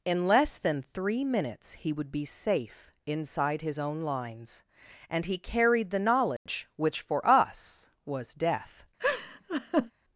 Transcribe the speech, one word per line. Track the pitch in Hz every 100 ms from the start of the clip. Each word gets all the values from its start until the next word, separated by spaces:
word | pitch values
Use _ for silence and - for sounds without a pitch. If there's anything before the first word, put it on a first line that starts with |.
In | - 175
less | 180 226 294 -
than | 170 147
three | - - 190 233
minutes | 277 240 135 104 -
he | - 160
would | 151 139
be | 147
safe | 147 - - 175 113 - - _
inside | - 151 151 - 147 151
his | 156 143
own | 147 151
lines, | 160 135 120 113 117 - _ _ - - -
and | 165 165
he | 185
carried | - 233 233 233 196
the | 196
knowledge | 208 254 214 120 - - -
which | - 156 -
for | - 147
us | - 262 - - - - - _
was | - 135 120
death. | - 165 139 - - - _ 523 554 - - _ 320 - 339 - _ _